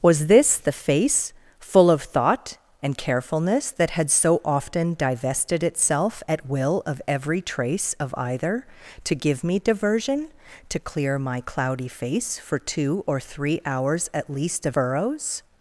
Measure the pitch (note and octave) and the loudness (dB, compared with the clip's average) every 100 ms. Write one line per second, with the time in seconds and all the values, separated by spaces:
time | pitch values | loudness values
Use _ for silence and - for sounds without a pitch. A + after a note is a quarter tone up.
0 | F3 D#3 D#3 A3 D4 - - - - C#3+ | 6 4 8 8 8 2 0 -2 2 2
1 | C4 - - - - _ - F#3+ F3 D#3 | 4 0 -2 -12 -20 _ 4 6 8 6
2 | - C#3 B2+ B3 - - _ _ C#3+ C3+ | 2 2 2 2 -4 -18 _ _ -6 -4
3 | - B2+ - D#3+ E3+ B3 - - E3+ - | 0 -2 0 -2 0 0 -2 0 0 0
4 | D3+ - E3 E3+ D3+ C#3+ - E3+ E3+ E3+ | 0 2 4 4 2 -2 0 -2 -2 0
5 | C3+ B2 C3 C3+ - E3+ E3 - - D3 | -2 0 -2 -2 -2 0 0 0 0 2
6 | G3+ - - D#3 C3 C3+ C3+ F3+ - C#3 | 0 -4 -4 -4 -2 -2 0 -2 -4 -6
7 | - C#3 C#3 F3 - - B2 F#3 - - | -4 -4 -2 -4 -4 -4 -2 -2 -4 -6
8 | C3+ - B2 B2+ E3 A#3 - - - - | -6 -6 -6 -4 -4 -4 -8 -20 -20 -12
9 | - C#3+ D3+ C3+ E3+ F#3+ A#3 G#3 G#3 A3+ | -4 -2 0 0 0 0 0 0 0 0
10 | B3 C#4+ D#4 - - - - - - D#3 | 0 -4 -4 -14 -20 -20 -12 -12 -8 -4
11 | C#3 C#3 C3 B2 - - C3 C3 B2+ - | -2 -2 -2 -6 -6 -4 -4 -4 -8 -8
12 | B2 F#3 - - - D3 - - C#3+ F#3 | -4 -4 -4 -10 -6 -6 -4 -4 -2 -2
13 | - C#3 - - C#3+ D#3+ C#3+ C3 C3+ E3 | -2 -4 -6 -6 -2 -2 -2 -2 -2 -2
14 | - D3+ - C#3 E3 - D3+ C#3 B2+ C3+ | -2 -6 -6 -4 -4 -2 -2 0 0 0
15 | G#3+ D4+ - - _ _ | -2 -4 -8 -10 _ _